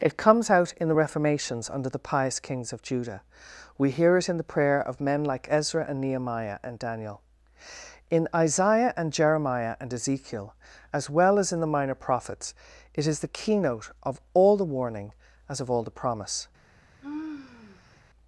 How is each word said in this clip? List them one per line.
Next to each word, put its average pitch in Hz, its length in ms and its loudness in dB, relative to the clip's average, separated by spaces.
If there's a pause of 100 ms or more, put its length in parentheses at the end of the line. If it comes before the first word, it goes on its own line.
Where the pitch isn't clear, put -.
It - 160 2
comes 220 320 4
out 180 320 4
in 170 60 0
the 156 80 2
reformations 147 720 0
under 135 220 -4
the 135 80 -8
pious 135 420 -2
Kings 127 320 -8
of 123 100 -12
Judah. 117 400 -6 (560)
We 139 140 4
hear 170 260 4
it 175 120 0
in 170 80 -2
the 160 80 -6
prayer 143 360 2
of 123 200 -6
men 143 240 0
like 131 260 -4
Ezra 151 380 0
and 139 100 -6
Nehemiah 123 640 -4
and 120 160 -12
Daniel. 110 420 -8 (880)
In 165 240 2
Isaiah 190 600 4
and 165 160 -2
Jeremiah 143 680 2
and 123 120 -8
Ezekiel, 120 600 -6 (380)
as 143 160 -4
well 180 300 4
as 185 120 0
in 170 100 -2
the 156 120 0
minor 139 220 0
prophets, - 580 -4 (400)
it 147 140 -2
is 151 140 -2
the 156 60 -6
keynote 170 640 -2 (120)
of 143 180 -8 (140)
all 196 200 8
the 190 160 -2
warning 117 420 -4 (360)
as 139 100 -8
of 127 100 -6
all 120 120 2
the - 160 -10
promise. 110 500 -6 (1800)